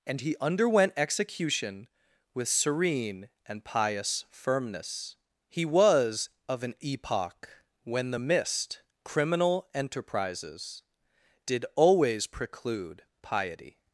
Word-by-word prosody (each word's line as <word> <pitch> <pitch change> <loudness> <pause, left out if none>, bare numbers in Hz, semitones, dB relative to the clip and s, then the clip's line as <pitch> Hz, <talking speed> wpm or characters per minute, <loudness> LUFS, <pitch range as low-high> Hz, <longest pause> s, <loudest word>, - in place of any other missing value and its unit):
And 130 0 -4
he 155 +3 -2
underwent 195 +2 +4
execution 150 - -1 0.5
with 125 -2 -4
serene 135 - +1 0.2
and 105 +1 -10
pious 105 -2 0
firmness. 130 -4 -4 0.3
He 170 - -2
was 155 - +5 0.2
of 130 -1 -4
an 120 -2 -5
epoch 140 -2 -4 0.4
when 125 +2 -2
the 120 - -2
mist 150 +9 0 0.2
criminal 175 +4 +1
enterprises 125 -9 -5 0.6
did 125 -2 -1
always 150 - +6
preclude 105 -9 -7 0.2
piety. - - -5
130 Hz, 100 wpm, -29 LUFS, 115-170 Hz, 0.6 s, always